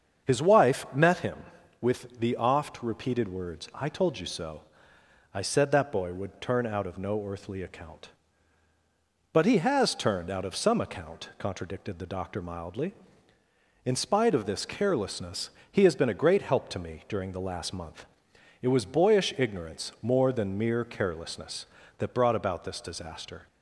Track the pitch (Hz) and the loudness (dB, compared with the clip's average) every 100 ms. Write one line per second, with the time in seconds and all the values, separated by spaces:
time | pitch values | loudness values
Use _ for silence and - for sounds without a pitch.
0 | _ _ - 123 165 214 131 135 - 131 | _ _ -2 2 8 8 8 4 -2 4
1 | 165 180 104 - - - _ _ 120 123 | 4 4 -2 -6 -16 -20 _ _ 0 0
2 | - 120 117 117 120 139 143 - 117 104 | -6 -2 0 2 4 2 0 -6 -6 -4
3 | 131 120 101 92 90 80 - - 143 - | -2 0 0 -4 -6 -8 -12 -6 -6 0
4 | 185 117 85 - 80 78 - _ - - | 0 0 -8 -6 -8 -10 -18 _ -20 -20
5 | _ _ _ 101 98 - 139 143 127 101 | _ _ _ -6 0 2 4 4 2 -2
6 | 90 90 98 - - 123 117 104 95 92 | -2 -6 -8 -8 -2 0 0 -2 -4 -6
7 | 98 107 101 98 - 95 87 - 80 78 | -4 -4 -4 -10 -8 -10 -10 -12 -16 -18
8 | - _ _ _ _ _ _ _ _ _ | -20 _ _ _ _ _ _ _ _ _
9 | _ _ _ 160 175 214 202 277 233 - | _ _ _ 4 4 4 4 2 2 2
10 | 117 95 85 95 92 - 208 226 101 - | 0 0 -4 -4 -6 0 0 2 -2 -8
11 | 80 82 - - 104 92 90 95 - 87 | -12 -14 -16 -8 -6 -6 -8 -8 -10 -10
12 | 90 95 87 110 87 85 85 98 170 - | -8 -6 -6 -8 -8 -10 -10 -6 -6 -6
13 | - _ _ _ _ _ _ _ 127 127 | -20 _ _ _ _ _ _ _ -4 -4
14 | - 208 233 147 101 95 - - 202 151 | 0 2 4 2 0 -4 -6 -2 0 0
15 | 95 - 87 90 - - - - 190 - | -2 -8 -10 -10 -10 -14 -2 6 6 6
16 | 131 92 156 196 - 127 - 98 85 80 | 0 4 4 4 2 0 0 -8 -8 -12
17 | - 104 95 92 92 87 - 92 80 - | -6 -6 -4 -6 -6 -6 -6 -8 -10 -14
18 | - _ _ _ - _ 123 131 92 147 | -20 _ _ _ -20 _ 2 2 2 2
19 | 196 208 - - 123 98 80 80 - - | 6 6 2 0 -2 -2 -10 -10 -14 -8
20 | 110 127 131 117 98 98 117 117 117 - | 0 2 2 0 -2 -2 -2 -2 -4 -4
21 | 95 80 82 - 78 - - - - _ | -4 -4 -10 -12 -12 -12 -14 -20 -20 _
22 | 104 123 120 110 95 87 - - - 85 | -4 2 2 2 -2 -4 -8 -10 -12 -12
23 | 82 82 - 87 - _ | -12 -14 -14 -16 -18 _